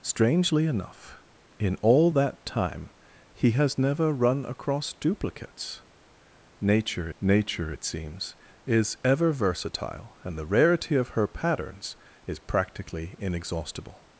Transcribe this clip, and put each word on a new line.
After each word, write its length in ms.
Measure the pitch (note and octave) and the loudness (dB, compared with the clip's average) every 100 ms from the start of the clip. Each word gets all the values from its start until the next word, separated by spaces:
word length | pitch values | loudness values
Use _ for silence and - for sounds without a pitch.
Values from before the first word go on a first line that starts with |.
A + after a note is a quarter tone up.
Strangely 600 | - - A2+ E3 F3 D#3 | -6 2 4 4 4 2
enough, 540 | D#3+ A#2 F2 - - - - - _ - | 2 0 -4 -14 -20 -20 -20 -20 _ -2
in 180 | G2+ F2+ | -2 2
all 260 | A2 C3+ E3+ | 4 6 6
that 380 | C#3+ C#3 - - | 4 0 -2 -6
time, 480 | A#2 F2+ D#2 D#2 - - - _ | -2 -2 -4 -12 -18 -20 -20 _
he 180 | - A#2+ | 0 2
has 260 | A#2 D3 - | 4 0 2
never 360 | C3+ D3 D#3+ | 0 0 0
run 320 | C#3 A#2+ C#3 B2+ | 2 2 2 -6
across 480 | - - C#3 - | -6 -4 -4 -4
duplicates. 880 | - D3+ G#3+ F#2 - - - - - - _ _ _ _ _ - _ | -2 -2 0 -6 -8 -16 -14 -14 -14 -20 _ _ _ _ _ -20 _
Nature 520 | G2+ G#2+ G#2+ - E2 - | 2 2 2 -6 -8 -2
nature, 540 | G2 G#2 G#2 - D#2 | 2 4 2 -4 -6
it 120 | D2 | -6
seems, 520 | - D#2+ D#2 F2+ - - - - - | -8 -8 -8 -10 -14 -16 -20 -14 0
is 320 | A2+ A2 - | 2 2 -2
ever 300 | B2+ C#3 E3 | 0 2 2
versatile 840 | C#3 G2 F2 - - - - A2 - | 2 0 0 -6 -6 -8 -8 -14 -12
and 140 | F#2+ D#2+ | -8 -8
the 80 | |
rarity 500 | D#2 G#2 E3 F3 - | 2 4 6 4 2
of 140 | C#3 A#2+ | 0 2
her 180 | - G#2 | 0 0
patterns 720 | - E3+ D#3 - G2 - - - - - | 0 -2 -2 -6 -12 -14 -16 -20 -14 -10
is 120 | D#2 | -10
practically 760 | - G2+ F#2 - - E2 E2 - | 0 0 0 -6 -10 -8 -8 -6
inexhaustible. 880 | G2 F2 - E2 D#2+ - - - - | -4 -4 -4 -6 -6 -10 -14 -20 -20